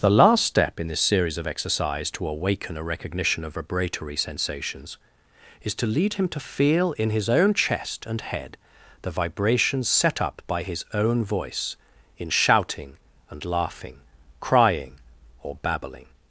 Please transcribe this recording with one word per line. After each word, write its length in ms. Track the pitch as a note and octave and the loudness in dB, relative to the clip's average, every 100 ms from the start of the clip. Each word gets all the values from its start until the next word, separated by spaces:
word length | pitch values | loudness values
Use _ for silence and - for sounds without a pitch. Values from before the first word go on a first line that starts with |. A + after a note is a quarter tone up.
The 80 | G2+ | 6
last 360 | G#2 F#3 A#3 | 8 8 6
step 340 | - - D#2 - | 2 2 2 0
in 80 | E2 | -4
this 120 | D#2+ | -2
series 380 | - G2 E2+ D#2+ | 2 2 2 -2
of 80 | |
exercise 640 | D#2+ - - - D#2 D2 D2 | -6 -6 -4 -2 -2 -2 -6
to 160 | - E2 | -4 -6
awaken 480 | D#2 F#2 G2+ - | -2 -2 -2 -4
a 60 | D#2+ | -8
recognition 640 | E2 D#2+ - F2 F2 - | -6 -6 -6 -4 -2 -2
of 100 | D#2+ | -6
vibratory 640 | E2+ D2+ F2+ F2+ - D#2 | -8 -4 -2 -2 -4 -6
sensations 800 | D2 - D2 - C#2+ C2+ C#2 C2+ - _ _ _ _ - - | -6 -6 -6 -6 -6 -8 -10 -14 -18 _ _ _ _ -20 -8
is 140 | A2 | -8
to 100 | - | -2
lead 300 | A2+ A#2 G3+ | 0 2 0
him 120 | - F3+ | 0 -2
to 100 | D3 | -2
feel 540 | - - C#3+ E3 F3+ | -8 0 2 4 0
in 180 | D3+ A2 | 0 0
his 180 | G#2+ G#2 | 0 2
own 240 | B2+ G3+ | 4 4
chest 540 | G3+ - - - - - | 2 0 -2 -4 -10 -6
and 120 | A2+ | -6
head 380 | - D#2+ C2+ - _ - - - | -4 -6 -8 -16 _ -20 -20 -8
the 80 | F#2 | -4
vibrations 760 | E2+ E2+ - G#2 B2 - C3+ B2 | -2 -2 0 2 4 2 0 0
set 320 | - E3 - | 2 2 0
up 220 | D#2+ - - | -4 -4 -4
by 160 | F2 | -4
his 200 | E2+ E2+ - | -2 -8 -4
own 280 | G#2 A2 A#2+ | 0 2 2
voice 520 | G2+ G2+ C2 - - - _ - _ _ | 0 -2 -2 -6 -8 -10 _ -20 _ _
in 140 | E2+ | -2
shouting 600 | - - A2 F#2 - C#2 C2+ _ _ _ | 2 6 6 4 -8 -12 -18 _ _ _
and 160 | D2+ | -10
laughing, 520 | E2+ E2+ F2 - - - - - - - | -2 0 -2 -6 -14 -16 -20 -20 -20 -12
crying 540 | - B2+ A2+ D#2+ C2+ C2 - - - - | 2 6 6 2 -6 -16 -20 -20 -20 -14
or 140 | C#2+ C#2 | -12 -4
babbling. 460 | E2 E2 C#2 C2 - - _ | -4 -2 -6 -12 -20 -20 _